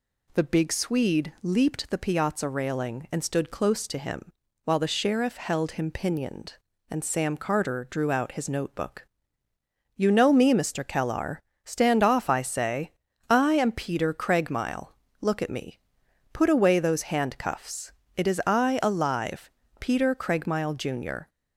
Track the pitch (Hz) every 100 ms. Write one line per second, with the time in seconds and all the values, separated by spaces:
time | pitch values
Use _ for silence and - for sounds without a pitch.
0 | _ _ _ - 151 165 160 - - 247
1 | 226 156 151 - 175 190 277 - - 185
2 | - 170 151 - 143 135 135 131 123 120
3 | 151 165 - 170 156 - 208 220 - 139
4 | 139 - - _ _ _ - 160 156 -
5 | 208 214 247 - - 160 160 - 160 -
6 | 185 160 131 50 - - _ _ _ 156
7 | - 165 156 147 - 208 170 123 123 156
8 | 151 131 120 - 147 139 139 - 67 -
9 | _ _ _ _ _ _ _ _ _ -
10 | 196 208 262 277 262 226 147 - 139 139
11 | 123 113 - 156 _ _ - - 240 233
12 | 208 247 - 131 127 - 117 123 170 _
13 | _ _ _ 240 285 311 247 226 - 170
14 | 160 156 - 175 156 123 107 - - _
15 | _ _ 208 208 - 123 - _ _ _
16 | _ _ _ - 320 294 190 180 165 160
17 | - 151 139 - - - - - - _
18 | _ - 185 185 - 220 254 262 208 185
19 | 147 127 110 - - _ _ _ - 254
20 | 262 262 - 170 170 156 156 147 143 127
21 | 82 65 - _ _